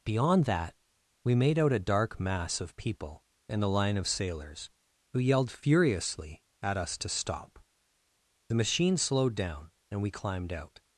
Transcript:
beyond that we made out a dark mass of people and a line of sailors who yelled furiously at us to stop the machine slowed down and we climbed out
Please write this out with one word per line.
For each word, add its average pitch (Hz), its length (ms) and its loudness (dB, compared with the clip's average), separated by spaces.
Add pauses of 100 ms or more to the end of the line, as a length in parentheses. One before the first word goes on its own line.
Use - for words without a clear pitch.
beyond 143 420 4
that 82 300 -2 (480)
we 123 120 4
made 143 240 4
out 151 120 4
a 120 80 2
dark 104 400 0
mass 92 400 -2
of - 180 -10
people 80 480 -8 (240)
and 107 140 -2
a 101 40 2
line 101 300 2
of 95 100 -2
sailors 78 600 -6 (440)
who 127 60 -2
yelled 131 320 2
furiously 107 920 0 (200)
at 98 140 -2
us 87 220 -4
to 101 100 -8
stop - 500 -6 (880)
the 113 80 -2
machine 170 420 2
slowed 131 380 2
down 82 360 -6 (200)
and 101 100 -4
we 101 100 0
climbed 90 420 -6
out 73 280 -10 (160)